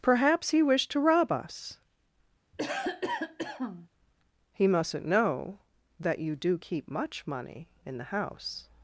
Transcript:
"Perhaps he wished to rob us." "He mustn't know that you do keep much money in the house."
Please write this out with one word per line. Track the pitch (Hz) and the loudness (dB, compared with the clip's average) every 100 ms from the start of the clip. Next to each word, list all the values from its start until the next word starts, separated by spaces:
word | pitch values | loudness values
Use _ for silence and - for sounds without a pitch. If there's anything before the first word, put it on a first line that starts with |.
"Perhaps | - 247 277 330 - | 4 6 6 4 4
he | 311 | 4
wished | 294 269 - | 6 4 2
to | 294 | 2
rob | 302 330 311 | 4 4 4
us." | 131 165 - - - _ _ _ _ _ _ _ - 302 - - - - 932 320 - - - 247 175 170 _ _ _ _ _ _ | 0 -4 -14 -16 -18 _ _ _ _ _ _ _ -6 -4 -2 -4 -4 -4 -4 -6 -8 -10 -6 -8 -8 -18 _ _ _ _ _ _
"He | - 196 | 0 4
mustn't | 175 160 151 | 4 0 -4
know | 143 196 214 131 - 202 _ _ _ _ | 0 2 2 -2 -6 -14 _ _ _ _
that | 170 - | -2 -2
you | 160 | -4
do | 147 175 175 | -2 0 -2
keep | - 165 - | -2 -6 -4
much | 147 311 - - | -6 -6 -8 -8
money | 135 120 - 165 _ | -8 -8 -14 -18 _
in | 135 127 | -12 -10
the | |
house." | 127 208 185 - - - - - | -6 -6 -6 -8 -12 -12 -16 -20